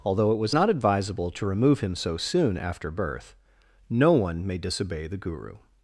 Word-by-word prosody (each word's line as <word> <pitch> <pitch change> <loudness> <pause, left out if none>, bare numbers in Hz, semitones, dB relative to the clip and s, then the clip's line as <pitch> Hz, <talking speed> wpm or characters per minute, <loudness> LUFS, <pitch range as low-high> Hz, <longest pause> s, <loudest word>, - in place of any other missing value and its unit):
Although 105 +2 +2
it 110 - +2
was 110 +5 0
not 190 +8 +5
advisable 100 - +1
to 105 - -6
remove 120 +8 +3
him 95 -4 -3
so 85 -1 -3
soon 150 - +1
after 90 -3 -7
birth, 80 - -7 0.5
no 140 +9 +5
one 90 - +1
may 90 -1 -4
disobey 90 -3 -5
the 100 - -8
Guru. 90 -5 -10
100 Hz, 185 wpm, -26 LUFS, 90-110 Hz, 0.5 s, not